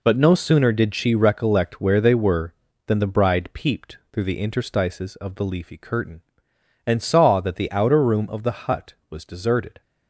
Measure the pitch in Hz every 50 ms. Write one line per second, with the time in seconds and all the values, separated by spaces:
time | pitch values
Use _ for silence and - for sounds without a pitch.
0 | _ 117 113 127 143 160 180 - - - 165 147 135 120 110 107 113 107 - -
1 | - 123 117 107 110 107 101 - 117 110 104 95 87 - - - - 95 98 104
2 | 107 120 123 117 107 98 87 82 82 82 _ _ _ _ _ _ _ - 110 104
3 | 104 98 95 104 98 92 90 92 90 - _ - - 151 131 - - - - -
4 | _ _ - 110 98 95 87 - 101 113 - 123 117 - - 107 92 87 - -
5 | 92 95 - - 101 95 95 - 104 98 92 90 85 _ 90 - - - - 117
6 | - - 82 80 _ _ _ _ _ _ _ _ _ _ _ _ _ - 117 117
7 | - - - 165 165 127 101 95 92 95 87 - 101 85 95 101 104 123 147 156
8 | 139 120 110 107 107 - 110 107 110 123 117 - - - 107 90 - - _ _
9 | _ _ 78 78 - _ 87 90 90 117 120 120 - - _ - _ _ _ _
10 | _